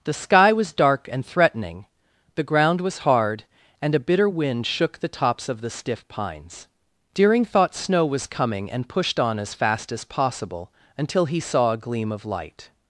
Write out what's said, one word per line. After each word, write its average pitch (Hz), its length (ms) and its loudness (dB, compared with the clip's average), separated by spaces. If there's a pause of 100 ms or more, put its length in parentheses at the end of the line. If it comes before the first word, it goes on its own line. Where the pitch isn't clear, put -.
The 151 100 -4
sky 196 380 6
was 220 220 0
dark 139 380 2
and 131 120 -4
threatening, 104 640 0 (480)
the 156 140 -4
ground 156 340 2
was 185 240 -6
hard, 110 380 2 (360)
and 151 140 -2
a 151 60 2
bitter 180 320 2
wind 139 360 -2
shook - 340 -4
the 165 120 -6
tops - 340 -2
of 120 140 -6
the 117 80 -6
stiff - 400 -8
pines. 82 600 -10 (440)
Deering 220 320 4
thought 190 300 2
snow 175 320 0
was 135 200 -4
coming 107 440 -4
and 123 180 -6
pushed - 320 -2
on 113 180 0
as 104 140 -8
fast 110 400 -2
as 117 140 -10
possible, 95 640 -4 (260)
until 170 300 0
he 160 140 -4
saw 123 320 2
a 113 100 -6
gleam 113 300 -4
of 104 120 -8
light. 90 460 -10 (200)